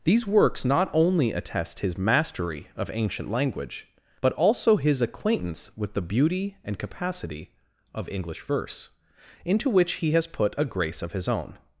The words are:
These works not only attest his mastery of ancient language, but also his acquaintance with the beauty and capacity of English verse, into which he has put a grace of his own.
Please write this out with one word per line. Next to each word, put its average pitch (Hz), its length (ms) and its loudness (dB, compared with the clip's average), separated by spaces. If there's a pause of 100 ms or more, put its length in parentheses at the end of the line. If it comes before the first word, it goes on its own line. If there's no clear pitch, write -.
These 233 220 4
works 196 400 4
not 143 280 2
only 160 380 4
attest - 480 -4
his 90 180 -2
mastery 95 760 -2
of - 160 -4
ancient - 380 -4
language, 113 640 -4 (280)
but - 140 2
also 214 440 4
his 139 240 2
acquaintance 113 760 -2
with 104 160 -4
the 101 80 0
beauty 165 640 0
and 104 160 -6
capacity 87 720 -6 (420)
of 101 160 -6
English 85 320 -6
verse, - 480 -6 (560)
into 214 240 0
which 185 240 4
he 156 180 0
has 160 160 2
put - 300 -2
a 156 80 2
grace 87 360 -4
of 95 100 -6
his 92 160 -4
own. 98 300 -4 (240)